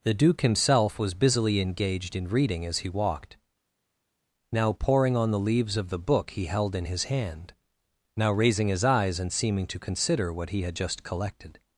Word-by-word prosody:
The 110 - +2
duke 160 - +4
himself 120 -2 +4
was 105 -4 -2
busily 110 -1 +3
engaged 95 -1 -3
in 90 -1 -5
reading 105 -6 0
as 85 -1 -1
he 95 - -6
walked, 100 -4 -4 1.1
now 110 -2 +1
poring 130 -1 +2
on 115 -1 +1
the 105 - 0
leaves 110 +1 0
of 105 -5 -3
the 90 - -4
book 130 +11 0
he 100 -4 -5
held 100 +3 -2
in 90 -2 -4
his 90 +1 -2
hand, 95 -11 -5 0.6
now 110 -1 +2
raising 110 0 +3
his 95 -2 -1
eyes 100 -9 +3
and 90 -1 -5
seeming 100 -5 -1
to - - -8
consider 95 - -1
what 85 +1 -7
he 100 -1 -3
had 90 -1 -6
just - - -4
collected. - - -8
100 Hz, 190 wpm, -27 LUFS, 90-115 Hz, 1.1 s, duke